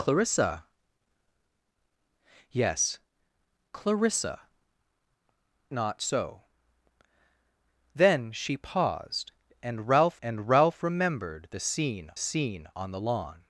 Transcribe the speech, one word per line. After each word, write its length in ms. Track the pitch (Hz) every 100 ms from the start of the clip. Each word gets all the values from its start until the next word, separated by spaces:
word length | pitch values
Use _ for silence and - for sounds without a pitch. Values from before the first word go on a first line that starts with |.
"Clarissa!" 640 | - 147 233 - 98 80 - _ _ _ _ _ _ _ _ _ _ _ _ _ _ _ _ - _
"Yes; 480 | 120 101 82 - - _ _ _ _ _ _ _
Clarissa. 680 | - 208 208 220 - - - - _ _ _ _ _ _ _ _ _ _ _ _
Not 300 | 131 110 -
so?" 440 | - 131 85 120 _ _ _ _ _ _ _ _ _ _ _ _ _ _ _
Then 380 | - 190 156 113
she 240 | 113 - 135
paused, 760 | - 190 143 80 - - - _ _ _
and 240 | 123 113 110
Ralph 360 | 139 170 -
and 240 | 120 110 104
Ralph 380 | 131 165 -
remembered 680 | 170 175 180 139 90 80 -
the 60 | 98
scene 520 | - - 147 101 78
scene 520 | - - 160 135 92 76 -
on 140 | 95
the 100 | 95
lawn. 440 | 110 117 76 82